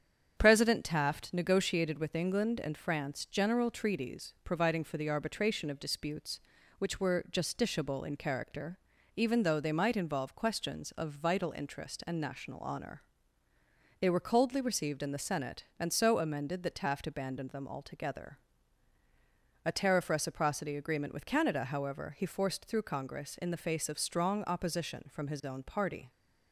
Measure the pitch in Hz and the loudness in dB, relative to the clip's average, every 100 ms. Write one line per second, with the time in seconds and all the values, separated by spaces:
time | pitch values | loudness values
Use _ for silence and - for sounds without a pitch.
0 | _ _ _ _ 214 220 226 233 - 165 | _ _ _ _ 10 10 8 4 2 2
1 | 143 156 - 180 170 190 - 175 160 143 | 2 0 -4 -2 4 4 4 2 0 0
2 | 156 160 180 196 220 233 - 151 - 156 | -2 0 0 2 0 -2 -4 -4 -2 0
3 | 139 - - - 202 240 240 - 214 175 | -2 -6 -4 2 4 4 2 0 -2 0
4 | 123 - - _ - 165 165 160 156 151 | -4 -8 -12 _ -4 2 4 2 -2 -4
5 | 151 147 151 - 214 - 151 139 - - | 0 0 -2 0 0 0 -4 -4 -4 -4
6 | 147 151 - - _ - - - 196 - | -4 -6 -8 -12 _ -20 -20 -6 -4 0
7 | 190 180 - - 170 - 233 - 139 135 | 2 2 0 -2 -2 0 0 0 -2 -4
8 | 156 143 156 127 - - 147 185 _ _ | -4 -4 -2 -2 -4 -8 -8 -12 _ _
9 | _ - 226 233 185 156 151 156 208 240 | _ 0 2 4 4 4 2 2 2 2
10 | 165 143 131 - 220 214 - 156 151 - | 0 -2 -4 -2 -2 0 -4 -6 -10 -6
11 | 160 147 165 190 170 - 143 - - - | -6 0 0 2 0 -4 -8 -8 -10 -8
12 | - 170 143 - - - 135 143 - - | -4 -2 -2 -6 -12 -8 -6 -6 -8 -14
13 | _ _ _ _ _ _ _ _ _ _ | _ _ _ _ _ _ _ _ _ _
14 | 185 175 - 233 262 269 247 - 147 139 | 4 4 4 6 6 2 0 0 -2 -2
15 | 143 143 - 180 127 - - _ 170 - | -4 -4 -2 -2 -2 -8 -16 _ -2 4
16 | 226 220 160 147 143 180 170 - 147 143 | 4 4 2 -2 -4 -2 -4 -2 -2 -2
17 | 160 143 131 127 131 139 139 135 - 151 | -4 -6 -6 -6 -8 -8 -8 -10 -10 -8
18 | 147 - - 139 _ _ _ _ _ _ | -6 -6 -12 -18 _ _ _ _ _ _
19 | _ _ _ _ _ _ 165 - 196 185 | _ _ _ _ _ _ -4 2 4 4
20 | - 156 - - 151 135 151 147 143 151 | 4 0 0 0 0 0 -4 -4 -2 -2
21 | 147 - - 277 320 147 117 143 139 143 | -2 -6 0 2 2 0 -2 -2 -2 -4
22 | - 143 190 - 196 - - 220 - 139 | -8 -6 -6 0 0 -2 -4 -4 -2 -6
23 | 135 139 143 - 175 170 175 160 - 151 | -4 -8 -10 -6 -4 -4 -2 -2 -2 -4
24 | - 175 175 208 190 175 175 170 156 - | -2 0 0 0 -2 -2 0 -2 -4 -8
25 | 135 - 143 143 139 131 135 - 190 90 | -12 -6 -4 -4 -6 -6 -6 -2 -2 -2
26 | 123 _ _ _ _ | -12 _ _ _ _